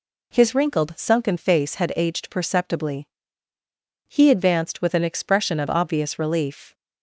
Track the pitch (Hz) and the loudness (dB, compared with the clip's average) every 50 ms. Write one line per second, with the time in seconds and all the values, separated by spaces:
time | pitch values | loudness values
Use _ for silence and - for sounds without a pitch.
0 | _ _ _ _ _ _ - - 240 226 - 262 294 294 - 175 156 151 165 - | _ _ _ _ _ _ 2 2 2 4 4 0 0 2 0 0 -2 -2 -6 -10
1 | - - 226 240 233 208 180 170 _ - 180 156 143 - - - 185 160 - - | 0 0 0 2 2 -2 -4 -2 _ 2 2 2 0 -2 -4 -4 -4 -2 0 -2
2 | 170 165 - - - - - 185 170 - - 180 180 _ 175 160 160 151 139 139 | -2 -2 -4 -6 -12 -6 -6 -6 -4 -2 -2 -2 -2 _ -6 -4 -4 -6 -6 -8
3 | 147 _ _ _ _ _ _ _ _ _ _ _ _ _ _ _ _ _ _ _ | -10 _ _ _ _ _ _ _ _ _ _ _ _ _ _ _ _ _ _ _
4 | _ _ - - 294 294 254 185 175 185 175 165 165 - - - - 170 - 170 | _ _ 2 4 6 6 6 4 4 2 2 2 -2 -4 -6 -4 -2 0 0 0
5 | 170 165 - - - - 196 208 - - 175 151 147 139 143 170 175 160 165 151 | 0 -2 -4 -8 -2 0 0 0 0 -2 -2 -2 -2 -2 0 -2 -2 0 -2 -2
6 | 151 147 - - 160 156 165 165 151 139 - - - - _ _ _ _ _ _ | -2 -4 -4 -4 -2 0 0 0 -2 -2 -6 -10 -20 -20 _ _ _ _ _ _